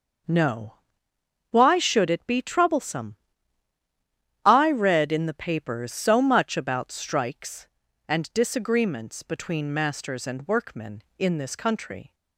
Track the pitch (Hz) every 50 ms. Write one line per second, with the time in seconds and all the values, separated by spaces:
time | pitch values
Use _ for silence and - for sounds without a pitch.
0 | _ _ _ _ _ - 165 170 160 135 113 117 107 113 - _ _ _ _ _
1 | _ _ _ _ _ _ _ _ _ _ - 226 247 285 349 359 - - - 226
2 | 185 160 170 - _ - 240 254 - - - 349 349 339 339 269 - - - 135
3 | 113 104 101 _ _ _ _ _ _ _ _ _ _ _ _ _ _ _ _ _
4 | _ _ _ _ _ _ _ _ _ 202 226 262 302 320 302 233 202 196 175 160
5 | 151 147 160 156 165 160 151 - - 175 165 156 _ - 117 117 120 120 - -
6 | - 226 214 247 269 269 254 208 160 - - 165 135 139 131 127 - - - -
7 | - - - 147 123 120 - _ - - - - - _ _ _ _ _ _ _
8 | _ - 151 165 156 - _ 220 233 - - 254 202 - 226 233 233 196 147 113
9 | 113 113 - - - - 170 - - - 170 156 147 147 143 156 156 147 139 -
10 | - - 131 123 - 131 123 131 139 190 214 233 - - - 113 110 110 104 107
11 | _ _ _ - 185 185 170 151 135 127 - - - 226 220 - - - 98 92
12 | - - _ _ _ _ _